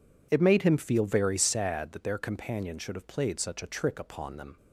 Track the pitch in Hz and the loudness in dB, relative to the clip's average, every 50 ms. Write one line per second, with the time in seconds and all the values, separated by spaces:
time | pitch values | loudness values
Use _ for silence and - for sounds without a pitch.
0 | _ _ _ _ _ _ 156 147 175 185 196 202 - 180 160 143 - - 120 117 | _ _ _ _ _ _ 2 6 6 6 6 6 6 4 4 4 2 0 2 2
1 | 104 101 110 104 101 98 95 92 - - - 113 101 92 82 76 78 78 82 - | 2 4 2 2 2 2 2 2 0 0 0 0 -2 -2 -2 -4 -6 -8 -10 -8
2 | _ 104 101 104 - - 107 - - - 120 104 98 87 82 80 - - 92 95 | _ -4 -4 -4 -4 -6 -8 -6 -6 -6 -4 -4 -4 -6 -8 -8 -8 -8 -10 -10
3 | - - - - 143 110 - - - 92 85 - - - - - - 143 - - | -12 -8 -6 -2 -2 -2 -2 -4 -6 -6 -6 -10 -10 -10 -6 -2 -2 -2 -2 -4
4 | 80 _ - - 73 69 69 73 71 69 67 _ _ _ | -14 _ -10 -10 -10 -10 -10 -12 -14 -16 -18 _ _ _